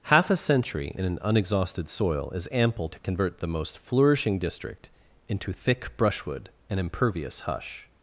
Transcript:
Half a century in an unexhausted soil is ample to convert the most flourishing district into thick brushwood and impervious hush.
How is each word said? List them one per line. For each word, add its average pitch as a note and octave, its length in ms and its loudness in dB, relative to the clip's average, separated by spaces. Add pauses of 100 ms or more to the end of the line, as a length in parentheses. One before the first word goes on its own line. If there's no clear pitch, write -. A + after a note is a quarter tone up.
Half D#3+ 260 4
a F#3+ 40 6
century A#2+ 600 0
in F#2 100 -2
an F2+ 160 0
unexhausted F#2+ 680 2
soil D2+ 440 0
is F2+ 200 -4
ample A#2 380 2
to - 100 -16
convert F#2 380 -2
the - 80 -4
most E2 320 -4
flourishing C3 600 2
district - 500 -6 (380)
into G2+ 240 -4
thick - 460 -4
brushwood D2+ 520 -2 (200)
and G2 100 -2
impervious F2+ 640 -2
hush. - 480 -8 (140)